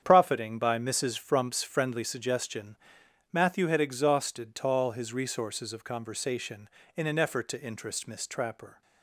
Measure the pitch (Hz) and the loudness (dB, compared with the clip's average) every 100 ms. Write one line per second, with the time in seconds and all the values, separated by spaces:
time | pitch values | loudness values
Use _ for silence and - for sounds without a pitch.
0 | - 185 175 117 110 113 120 117 123 127 | 10 8 8 0 -2 0 0 2 0 0
1 | 135 110 - 139 123 - - - 131 117 | -2 -4 0 2 2 -4 -2 -2 0 -2
2 | 110 127 120 123 - 113 104 110 - - | -6 -4 -2 -2 -2 -8 -10 -20 -20 -20
3 | _ _ _ 170 180 185 170 160 147 127 | _ _ _ 2 2 2 2 2 2 2
4 | 147 143 - - 113 - 135 131 127 113 | 4 4 0 -8 -12 -4 0 2 0 -2
5 | 113 123 131 - 110 - 110 110 - 117 | -6 -4 -4 -4 -6 -6 -10 -10 -8 -8
6 | 113 107 139 123 - 104 107 - - - | -6 -6 -4 -4 -6 -12 -18 -20 -12 -4
7 | 156 151 156 127 - 120 135 110 110 - | -2 2 2 0 -4 -8 -8 -8 -8 -8
8 | - 107 - - 117 - 104 - _ _ | -10 -10 -8 -4 -4 -6 -18 -20 _ _